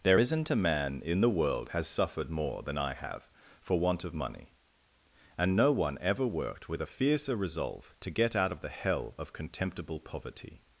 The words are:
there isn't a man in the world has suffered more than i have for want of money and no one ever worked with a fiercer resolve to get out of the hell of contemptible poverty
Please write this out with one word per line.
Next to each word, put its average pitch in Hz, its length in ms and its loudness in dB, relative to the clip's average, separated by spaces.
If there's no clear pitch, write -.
there 95 160 8
isn't 151 320 2
a 151 60 2
man 73 500 2
in 85 140 2
the 117 100 6
world 71 440 2
has 85 140 0
suffered 80 420 0
more 71 340 -2
than 71 140 -4
i 69 160 -2
have - 380 -10
for 87 200 0
want 90 240 2
of 82 80 -6
money 62 400 -6
and 92 180 2
no 135 160 6
one 76 280 0
ever 101 260 0
worked 73 420 -4
with 80 140 -2
a 76 40 -2
fiercer 143 480 0
resolve 78 640 -4
to 92 100 -6
get 113 260 2
out 95 160 2
of 78 80 -8
the - 80 -6
hell 67 480 -2
of 78 160 -8
contemptible 80 680 -4
poverty - 600 -10